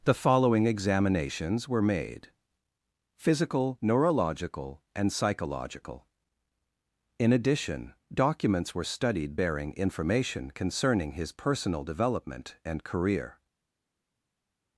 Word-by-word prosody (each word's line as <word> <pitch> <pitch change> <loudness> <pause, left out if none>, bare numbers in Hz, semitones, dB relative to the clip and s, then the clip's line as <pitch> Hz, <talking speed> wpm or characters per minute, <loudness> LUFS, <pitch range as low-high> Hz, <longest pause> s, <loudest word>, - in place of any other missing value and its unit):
The 135 - +5
following 125 -4 +5
examinations 100 - 0
were 120 -3 +1
made: 100 -3 -1 0.9
physical, 140 -5 +1
neurological, 85 - +1
and 100 -1 0
psychological. 105 -2 -4 1.1
In 115 -1 +5
addition, 125 - +1 0.2
documents 105 - +1
were - - -3
studied 75 -1 -2
bearing 75 -5 -2
information 90 - -1
concerning 95 - 0
his 85 -3 -7
personal 100 - -2
development - - -3
and 80 -2 -6
career. 95 +2 -2
100 Hz, 90 wpm, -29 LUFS, 80-125 Hz, 1.1 s, The